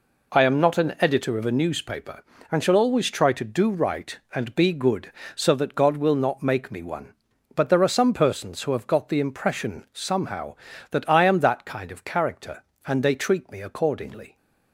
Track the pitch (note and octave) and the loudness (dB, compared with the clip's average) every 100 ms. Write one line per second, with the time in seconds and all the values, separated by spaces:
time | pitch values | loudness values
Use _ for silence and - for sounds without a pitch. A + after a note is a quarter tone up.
0 | _ _ _ - C3 C#3 E3+ E3+ D#3+ - | _ _ _ 4 4 4 2 2 -2 0
1 | E3+ C3+ - A2 A#2 B2 E3+ D#3 - D2+ | 2 2 0 -2 -2 0 0 -2 -8 -10
2 | - - _ - - D#3+ D#3+ F#3 B3 B3 | -10 -18 _ -20 -4 -2 4 4 4 0
3 | F#3+ - C#3+ B2+ A2+ C3 A3 F#3 A#2+ E2+ | -2 2 2 2 -4 0 0 2 -2 -2
4 | - - _ C3+ A#2 - F3+ D#3+ B2+ G2 | -10 -18 _ -6 -4 2 2 4 0 0
5 | - - - - - C3+ C#3+ - C#3+ D3 | -8 -18 -16 -2 2 2 0 2 2 4
6 | D3+ C#3+ C3 - C3+ C3 B2+ F2+ E2+ D2 | 0 2 0 -2 0 -2 -4 -12 -10 -12
7 | C#2+ _ _ _ _ - D3 F3 F#3 - | -14 _ _ _ _ -2 4 4 4 2
8 | B3 G#3 D3 G#2 F#2+ - - B2+ - D3+ | 2 4 2 2 -10 -10 -4 -4 0 -2
9 | - D3 C#3 C3 G3 - A#2+ F2 _ - | 0 -2 -2 -2 -4 -2 -8 -10 _ -14
10 | - F#3+ - F#2 D2+ - - - - D3+ | -4 -4 -4 -8 -10 -14 -20 -20 -8 -6
11 | - D#3+ F3+ F#3 C#3 B2 - G#2 F#2 F2+ | 2 4 4 4 2 0 -8 -12 -12 -14
12 | - F3 D3+ F2+ - D2+ _ _ - C3+ | -6 -4 -4 -6 -16 -16 _ _ -4 0
13 | C#3 C3+ - F#3+ - G2+ G2 - D#3 B2+ | 0 -2 -2 -2 -4 -14 -14 -4 -4 -4
14 | C#2+ - - _ _ _ _ | -10 -14 -20 _ _ _ _